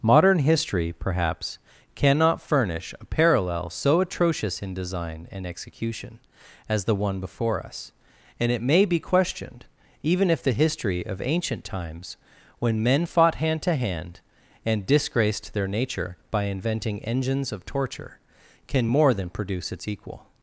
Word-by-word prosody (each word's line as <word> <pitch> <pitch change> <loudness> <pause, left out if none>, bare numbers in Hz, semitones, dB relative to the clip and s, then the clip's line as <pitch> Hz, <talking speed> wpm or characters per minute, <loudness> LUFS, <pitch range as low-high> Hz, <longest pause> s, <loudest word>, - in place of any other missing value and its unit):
Modern 175 +12 +7
History, 135 - +2
perhaps, 85 -3 -2 0.3
cannot 150 +4 +4
furnish 110 - -1
a - - -16
parallel 90 - +2
so 145 - +3
atrocious 170 - 0
in 95 -2 -7
design 85 -3 -6
and 95 -1 -8
execution, 110 +6 -7 0.5
as 110 -3 0
the 110 - +3
one 100 -1 -2
before 95 +3 -2
us, - - -11 0.5
and 120 0 +2
it 120 -1 -1
may 165 +10 +6
be 175 -4 +1
questioned, 185 +2 -1 0.4
even 180 +4 +3
if 165 - +1
the 135 - +2
history 110 - 0
of 95 - -6
ancient 165 +6 -1
times, 85 -1 -8 0.4
when 115 -2 0
men 135 +8 +3
fought 165 -1 +4
hand 160 0 -1
to 175 0 +1
hand, 90 - -4 0.4
and 110 -4 0
disgraced 115 -7 +2
their 100 -2 -1
nature 95 -5 -3
by 105 -2 0
inventing 105 +2 -3
engines 130 +3 -1
of 100 -5 -8
torture, 135 -3 -5 0.5
can 125 -4 +1
more 140 +2 +5
than 95 -5 -5
produce 95 -1 -5
its 90 - -9
equal. 105 -2 -9
115 Hz, 150 wpm, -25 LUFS, 95-145 Hz, 0.5 s, Modern